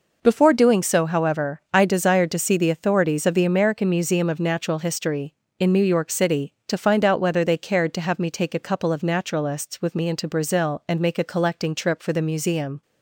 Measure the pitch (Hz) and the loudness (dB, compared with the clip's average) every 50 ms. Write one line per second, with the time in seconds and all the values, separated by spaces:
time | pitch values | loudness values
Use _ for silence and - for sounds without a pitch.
0 | _ _ _ _ _ 233 226 - 294 311 302 233 240 240 233 190 170 - - 175 | _ _ _ _ _ 2 4 6 4 6 6 6 4 4 4 2 0 0 0 0
1 | 160 160 175 170 160 160 151 156 147 143 147 - _ _ - 190 196 180 190 180 | 0 0 0 0 0 0 0 -2 -2 -4 -6 -10 _ _ 2 2 4 4 2 2
2 | - 185 185 185 175 165 - 165 - - 196 175 175 160 160 _ - 202 202 196 | 2 2 4 4 2 0 -2 -4 0 0 2 2 2 0 0 _ 0 0 2 2
3 | 175 160 151 151 - 185 170 180 180 175 180 185 202 214 214 - 208 190 175 170 | 2 2 0 0 0 0 2 2 2 2 2 2 2 0 0 0 0 0 0 0
4 | 175 - 180 175 175 170 160 165 170 165 165 170 - - 160 156 160 170 160 - | 0 0 0 0 0 -2 -2 -2 -2 -2 -2 -4 -4 -4 -4 -4 -4 -6 -6 -4
5 | - 165 151 143 139 151 _ _ _ _ _ _ 185 185 185 190 202 190 175 165 | -4 -4 -4 -4 -6 -8 _ _ _ _ _ _ 0 2 4 4 4 2 2 0
6 | 156 - - - 190 175 165 143 139 - _ _ _ - - 185 - 208 208 214 | 0 -2 -2 -2 0 0 0 -2 -2 -6 _ _ _ -6 -6 -2 0 2 2 4
7 | 202 196 190 - 185 180 165 175 170 170 170 160 - - 202 180 165 160 - 185 | 4 2 2 2 0 0 0 0 0 0 0 -2 -2 -2 0 0 0 -2 -4 -4
8 | 160 185 175 - 175 165 - - 180 160 - 165 - - 196 - - 165 165 151 | -4 -4 -4 -2 -4 -6 -2 -4 -4 -4 -4 -8 -4 -4 -4 -2 -2 -2 -2 -2
9 | - 165 170 180 - - - 156 151 143 143 147 - _ - - - 170 - 170 | -2 -2 -2 -2 -4 -4 -4 -4 -2 -2 -4 -6 -8 _ -10 -6 -6 -4 -4 -2
10 | 165 170 165 - - 160 - 160 156 - 185 180 165 151 147 - _ - 170 160 | -4 -2 -4 -4 -6 -4 -4 -4 -2 0 0 0 0 -2 -4 -6 _ -4 -2 0
11 | 170 170 165 - 170 - - 175 170 170 170 _ - 160 156 - - 180 160 _ | 0 -2 0 -2 -6 -4 -2 0 0 0 -2 _ -6 -6 -6 -2 -2 -2 -2 _
12 | - - 160 165 160 156 160 156 147 175 170 160 143 139 139 147 _ _ _ _ | -4 -4 -2 -2 -2 -2 -2 -2 -2 -2 -2 -2 -4 -6 -8 -12 _ _ _ _